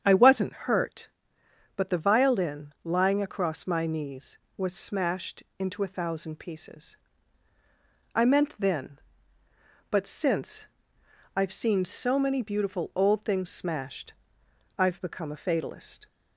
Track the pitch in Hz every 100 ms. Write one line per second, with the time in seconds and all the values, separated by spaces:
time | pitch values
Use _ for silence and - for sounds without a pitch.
0 | 202 190 247 262 175 - - 208 - -
1 | - _ _ _ _ _ _ - 143 175
2 | 175 226 269 226 165 147 147 _ 165 180
3 | 190 202 196 - 170 156 - 165 165 160
4 | 147 135 - - _ - 185 185 - 196
5 | 175 180 - - - _ 190 - 190 -
6 | 170 160 160 156 - 160 - - - -
7 | _ _ _ _ _ _ _ _ _ _
8 | _ - 240 285 294 - 196 156 - 143
9 | _ _ _ _ _ _ _ _ _ 208
10 | 202 - 294 175 - - - _ _ _
11 | _ _ _ - 190 - 233 196 185 -
12 | 247 277 269 269 214 208 202 190 156 -
13 | 196 208 - 190 180 - 180 156 131 -
14 | - - _ _ _ _ _ - 185 180
15 | 170 - 151 151 - 165 139 - - -
16 | - _ _